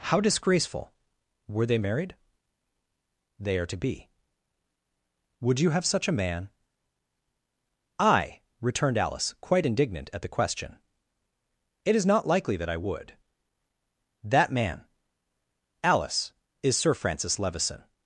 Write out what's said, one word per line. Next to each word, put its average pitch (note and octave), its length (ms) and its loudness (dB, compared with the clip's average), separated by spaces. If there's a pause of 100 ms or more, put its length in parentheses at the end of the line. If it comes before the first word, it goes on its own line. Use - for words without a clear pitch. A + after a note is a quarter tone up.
"How E3+ 140 2
disgraceful! - 720 0 (560)
Were G#2+ 180 0
they A#2 120 2
married?" A2+ 380 -2 (1200)
"They G2 200 0
are F2 80 0
to F#2+ 100 -8
be. A2 320 -4 (1300)
Would B2 200 2
you F3 100 4
have E3+ 160 0
such - 220 0
a G3 40 0
man?" F#2 380 -2 (1500)
"I!" F3 420 2 (180)
returned B2 380 0
Alice, D#2 440 -2
quite F3+ 240 2
indignant G#2+ 460 0
at F#2+ 100 -8
the - 60 -10
question. - 520 -4 (1040)
"It G#3+ 100 4
is G3+ 100 2
not G3 220 4
likely D#3 300 2
that E2 120 -2
I E2 80 -2
would." F2+ 380 -6 (1080)
"That C3 280 2
man, A#2 340 -2 (1000)
Alice D3 500 0 (280)
is C3 160 2
Sir D#3 160 2
Francis - 460 -2
Levison." F2 440 -4 (220)